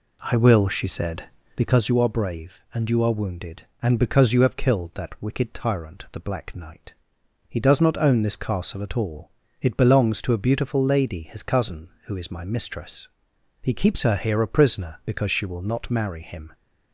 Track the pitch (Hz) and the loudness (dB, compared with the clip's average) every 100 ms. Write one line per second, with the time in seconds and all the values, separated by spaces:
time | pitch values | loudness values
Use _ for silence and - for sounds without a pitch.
0 | _ _ - 120 120 113 98 - 95 - | _ _ -2 4 6 6 4 -2 -2 -2
1 | 85 82 - _ _ - 117 123 110 123 | -2 -6 -14 _ _ -6 2 2 4 2
2 | 120 113 98 85 82 - _ 117 110 117 | 0 -2 -4 -6 -12 -18 _ -6 -2 0
3 | 117 107 101 87 90 82 - _ 120 117 | 0 0 -4 -6 -10 -12 -20 _ 0 2
4 | 117 139 123 120 127 - - 101 87 - | 4 4 4 4 2 2 0 0 -4 -10
5 | 87 - 107 - 117 - 120 95 80 85 | -10 -8 -10 -4 -6 -2 -4 -4 -8 -16
6 | - - 101 95 - 90 82 82 - _ | -12 -10 -6 -8 -8 -12 -12 -16 -20 _
7 | _ _ _ _ _ 120 131 147 165 - | _ _ _ _ _ 0 4 4 4 2
8 | 147 120 107 - - 98 - 98 104 120 | 2 2 4 2 2 -2 -2 -4 -4 -4
9 | 95 78 - _ _ _ 123 - 123 135 | -4 -8 -18 _ _ _ -2 2 4 6
10 | 113 110 - 113 117 135 - 139 135 139 | 4 2 0 0 0 0 0 -2 0 0
11 | 131 90 76 - - 131 113 80 82 _ | 0 -6 -8 -6 0 0 0 -6 -14 _
12 | - 98 85 87 90 117 - - 82 - | -10 -8 -8 -10 -6 -2 -2 -2 -8 -8
13 | - _ _ _ _ _ - 120 208 - | -10 _ _ _ _ _ -4 2 4 4
14 | 120 101 110 107 110 - 143 - 85 - | 2 0 -2 -2 0 4 4 4 -2 -10
15 | - - 101 - 98 87 98 117 - 117 | -8 -4 -2 -2 -4 -6 -6 -6 -4 -4
16 | 107 82 - 82 78 - _ _ _ | -4 -8 -12 -14 -14 -20 _ _ _